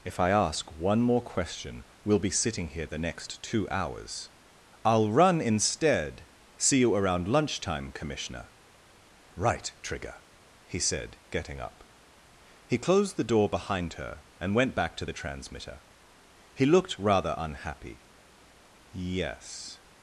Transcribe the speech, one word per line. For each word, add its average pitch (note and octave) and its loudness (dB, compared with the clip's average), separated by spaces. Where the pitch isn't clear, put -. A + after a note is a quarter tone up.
"If - -8
I F2+ 4
ask F#2 0
one F#2+ 2
more A#2+ 2
question, - -8
we'll G#2 4
be F#2+ 2
sitting F#2 -2
here D#2 -6
the D2+ -8
next - -6
two G#2+ -2
hours. - -6
I'll A2 6
run E3 6
instead! G#2+ 0
See - 4
you A#2 6
around F2+ 2
lunchtime, F2+ -2
Commissioner!" C2 -10
"Right, F#2 0
Trigger," - -8
he - -8
said, B1 -4
getting D2+ -6
up. - -12
He B2 0
closed F#3+ 2
the A#2+ -2
door G#2+ 6
behind F#2 -2
her C#2 -10
and G2 -2
went B2 2
back E2+ -2
to F2+ -6
the D#2+ -6
transmitter. - -12
He C3 2
looked F3 4
rather F#2+ 2
unhappy. D2 -8
"Yes?" F2+ -6